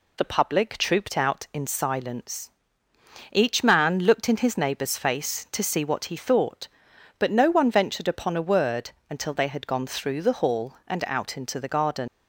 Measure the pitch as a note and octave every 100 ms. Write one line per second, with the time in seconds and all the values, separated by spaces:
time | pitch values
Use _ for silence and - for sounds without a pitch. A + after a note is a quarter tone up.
0 | _ - - - C#3 D#3+ A3 - - F3
1 | - D#3 C3+ - - D3 C#3 - C#3 C3+
2 | B2 B2 - - - _ _ _ _ _
3 | _ - - - B3 - A#3+ E3 D#3 F#3
4 | F3+ - - A3 B3 G#3 C#3 C#3 C3+ -
5 | C#3 C3 - - - - G3+ E3 D3 D3+
6 | - E3+ - B3 D#3+ - - _ _ -
7 | - _ F#3+ G#3+ D4+ E4+ C4 G#3+ F#3+ -
8 | F3+ - F3+ E3+ E3 G3 C3 A#2 - _
9 | _ D3 D#3 C#3+ C#3 C#3 - C3 B2+ -
10 | C#3+ C#3 G3 B3+ C#3+ A#2 B2 - _ F3
11 | - C3 A2 - B2+ C3+ C3 D3+ D3+ C#3+
12 | B2 _